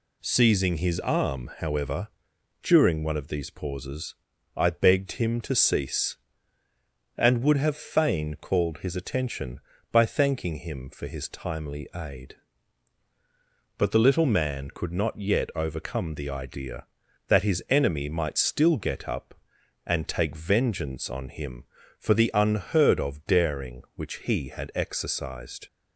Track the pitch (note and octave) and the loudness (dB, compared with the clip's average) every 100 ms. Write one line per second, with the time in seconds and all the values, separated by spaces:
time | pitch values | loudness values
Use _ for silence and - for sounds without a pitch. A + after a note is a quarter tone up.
0 | _ _ - - A#2+ G2 F#2 D#2+ F2 E2+ | _ _ -4 4 4 6 2 2 0 0
1 | - E3 G2+ C2+ B1 - D#2+ D2 C#2 D2 | 0 0 0 -4 -8 -6 -2 -2 -2 -4
2 | G#2 _ _ _ _ _ - E3+ G#2+ D#2+ | -6 _ _ _ _ _ 4 6 6 2
3 | D#2 D2+ C#2+ D2+ C#2 - D2 C#2 C#2 D2 | -2 -2 -4 -6 -6 -8 -6 -6 -6 -8
4 | - - _ _ _ - F2 E2+ F#2+ F#2+ | -10 -14 _ _ _ 0 0 4 4 4
5 | F#2+ - A2+ A#2+ - C3 - D#2+ C2 - | -2 -2 -2 -2 -2 0 2 0 -2 -4
6 | - - _ _ _ _ _ _ _ _ | -6 -10 _ _ _ _ _ _ _ _
7 | _ - A#2+ B2 C3+ D3 D3+ C#3+ - - | _ 2 2 4 2 2 0 -4 -2 0
8 | D#3 E2+ D2+ D2+ - F#2 E2+ D#2+ F#2 F2 | 2 0 -2 -6 0 0 0 -2 -6 -6
9 | - C3 B2+ - B1+ C2+ _ _ _ A#2 | -4 -4 -4 -6 -8 -8 _ _ _ 4
10 | A2+ - C#3+ C3+ F2 D2+ E2 C#2 C2 - | 4 2 2 2 -4 -4 -6 -8 -8 -8
11 | D2 D#2 - - F2+ D#2+ D2+ D2 D2 F2 | -8 -6 -8 -8 -6 -4 -4 -6 -8 -8
12 | D#2 C2+ C2 - _ _ _ _ _ _ | -8 -10 -14 -18 _ _ _ _ _ _
13 | _ _ _ _ _ _ _ - G#2 A2+ | _ _ _ _ _ _ _ -2 2 6
14 | A#2+ C#3 D3 F#2+ D2+ C#2 C#2 - F2 F2+ | 4 4 2 2 2 -2 -8 -6 -4 -2
15 | G#2+ - G2 F2+ C2+ E2 D#2+ D#2 - A#2 | -2 -2 0 0 0 -2 -2 -4 -4 -4
16 | E2+ D2+ C#2+ C2+ C2 C#2 C2 A#1+ - _ | -4 -4 -4 -4 -6 -8 -8 -8 -14 _
17 | _ _ _ G2 G2+ F2 - C#3+ A#2+ D2+ | _ _ _ 4 4 0 2 2 2 0
18 | C#2+ E2 D#2 - - - D#3+ C3+ D#2+ C2+ | -2 -2 -2 -2 -4 2 2 2 -2 -4
19 | - B1 _ - _ _ _ _ - E2+ | -6 -6 _ -20 _ _ _ _ -4 -2
20 | D#2 - E2 D2+ D#2+ G#2 C3 G2 D2 C2 | -2 -2 -2 -4 0 2 2 -2 -6 -6
21 | - B1+ C2 - C#2+ A#1+ - _ - _ | -8 -8 -8 -8 -8 -8 -16 _ -20 _
22 | - G#2 A#2 G#2+ G#2+ G#2+ - D#3+ C#3 E2 | 2 4 4 4 4 2 0 4 4 4
23 | C#2 C#2+ - F2+ E2 C#2 C2 B1 - - | 0 -6 2 4 4 -2 -8 -12 -16 -8
24 | D2+ - - G2+ C2+ - C#2+ - E2+ - | -8 -6 -2 -2 -2 -8 -6 -4 -4 -4
25 | - - C#2 B1+ A#1+ - - _ _ | -6 -6 -6 -8 -12 -14 -18 _ _